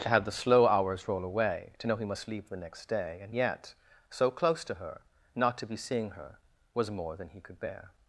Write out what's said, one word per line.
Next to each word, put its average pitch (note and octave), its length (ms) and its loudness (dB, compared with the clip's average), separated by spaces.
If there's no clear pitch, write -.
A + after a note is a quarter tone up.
To - 80 -2
have G#2+ 160 6
the G#2+ 60 -4
slow B2 340 8
hours F#2+ 420 2
roll F#2+ 160 -2
away F#2 540 -2
to - 80 -12
know A2+ 100 2
he A2 100 -6
must G2+ 220 -6
leave G#2+ 220 -10
the G2 80 -8
next E2+ 300 -14
day F2+ 340 -4
and G#2 140 -14
yet, A#2+ 400 -2
so B2+ 200 2
close E3 340 0
to G#2+ 120 -6
her, E2 260 -12
not B2 220 2
to - 80 -8
be A2 100 -8
seeing A2 360 -4
her E2+ 260 -14
was A2+ 160 0
more E2+ 280 -6
than F#2 100 -10
he G2 140 -16
could - 180 -18
bear. - 320 -10